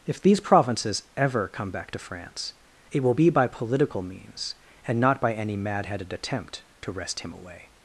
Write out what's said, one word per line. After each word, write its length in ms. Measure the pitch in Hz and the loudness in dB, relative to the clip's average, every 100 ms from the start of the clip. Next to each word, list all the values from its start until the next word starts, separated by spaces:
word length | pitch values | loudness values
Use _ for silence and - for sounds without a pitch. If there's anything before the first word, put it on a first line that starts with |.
If 160 | - - | -6 2
these 180 | 190 202 | 4 4
provinces 640 | - 185 123 113 110 95 - | 6 6 6 -2 -2 -6 -8
ever 320 | - 139 123 92 | -2 0 2 -2
come 240 | - 101 | -4 -6
back 200 | 87 - | -8 -10
to 80 | - | -12
France, 540 | - 90 85 - - - _ _ _ | -10 -12 -12 -12 -12 -14 _ _ _
it 120 | 147 | 0
will 120 | 127 | 2
be 180 | 120 165 | 6 6
by 180 | 151 120 | 6 2
political 540 | - 113 135 147 101 | -2 -2 0 0 -2
means 520 | 90 95 101 - - - - - - | -8 -12 -16 -12 -12 -12 -20 -12 -4
and 140 | 117 | 2
not 200 | 131 135 | 2 2
by 140 | 120 | 0
any 220 | 110 107 101 | -2 -4 -4
mad 300 | 104 101 98 | -4 -4 -6
headed 260 | 101 90 | -8 -8
attempt 520 | 90 - 131 82 - - _ | -10 -6 -8 -8 -16 -20 _
to 100 | - | -10
wrest 280 | 92 85 - | -8 -8 -8
him 120 | 87 | -10
away." 380 | 87 90 87 - _ | -12 -16 -18 -20 _